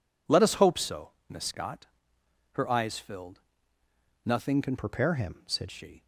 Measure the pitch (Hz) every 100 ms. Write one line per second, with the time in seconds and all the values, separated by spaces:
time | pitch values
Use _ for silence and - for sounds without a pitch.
0 | _ _ - 156 214 - 190 - - 78
1 | 80 _ _ 87 - - 90 160 - _
2 | _ _ _ _ _ - 131 120 110 -
3 | - 98 90 98 _ _ _ _ _ _
4 | _ _ - 120 - 139 139 131 - -
5 | 143 147 92 - - - 90 - 82 80